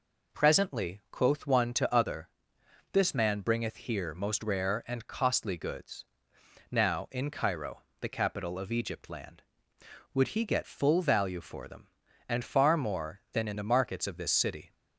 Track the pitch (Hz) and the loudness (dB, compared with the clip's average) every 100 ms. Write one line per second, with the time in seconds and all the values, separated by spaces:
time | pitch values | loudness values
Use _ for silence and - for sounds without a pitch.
0 | _ _ _ - 147 160 196 123 87 101 | _ _ _ 4 6 6 2 0 -2 -4
1 | _ - 131 143 143 127 120 120 - 120 | _ 0 2 2 2 2 2 0 2 4
2 | 104 80 82 _ _ _ _ - _ 196 | 2 -4 -10 _ _ _ _ -20 _ 0
3 | 185 127 110 104 98 113 113 - - 107 | 2 2 0 0 0 0 0 -6 -4 -2
4 | 85 80 101 104 107 95 95 107 - 120 | -2 -2 -2 -2 -2 0 0 -2 -4 -10
5 | - - 127 - 107 90 87 69 - - | -8 -2 0 0 -4 -4 -4 -6 -12 -18
6 | - _ _ _ _ - _ 120 101 85 | -18 _ _ _ _ -20 _ 0 0 0
7 | 98 127 143 - 107 85 71 - _ _ | -4 -6 -6 -2 -2 -2 -6 -10 _ _
8 | - - 101 - 87 90 95 117 110 82 | -8 -2 -2 -2 -6 -6 -2 -4 -2 -8
9 | - 78 - - _ _ _ _ - - | -8 -12 -12 -20 _ _ _ _ -20 -20
10 | _ 131 131 220 226 90 - - 139 170 | _ 0 0 0 0 0 -2 0 2 4
11 | 151 110 98 87 - 76 64 78 - _ | 4 2 2 -4 -6 -10 -10 -14 -18 _
12 | _ _ - 120 - 139 143 165 117 90 | _ _ -4 -4 0 4 4 4 0 -2
13 | 78 90 _ 117 110 104 104 123 - 92 | -4 -10 _ -4 -2 -4 2 2 2 -4
14 | - 87 80 - 107 85 - _ _ | -6 -4 -2 0 -2 -4 -16 _ _